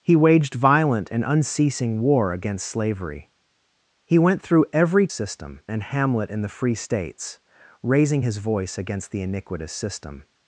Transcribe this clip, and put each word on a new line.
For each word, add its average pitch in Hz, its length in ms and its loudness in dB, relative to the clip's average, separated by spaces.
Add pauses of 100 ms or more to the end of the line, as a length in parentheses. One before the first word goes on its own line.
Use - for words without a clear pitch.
He 175 140 4
waged 160 400 4
violent 135 560 4
and 113 140 0
unceasing 135 760 0
war 120 320 2
against 95 340 -6
slavery. 95 640 -6 (760)
He 170 160 2
went 180 220 2
through 160 320 4
every 175 360 2
system 73 580 -10
and 107 160 -6
hamlet 131 460 -2
in 107 120 -6
the 104 80 -4
Free 120 260 -2
States, - 640 -8 (440)
raising 139 400 2
his 117 160 -2
voice 101 400 -4
against 98 340 -8
the 101 100 -4
iniquitous 92 520 -8
system. 73 520 -10 (220)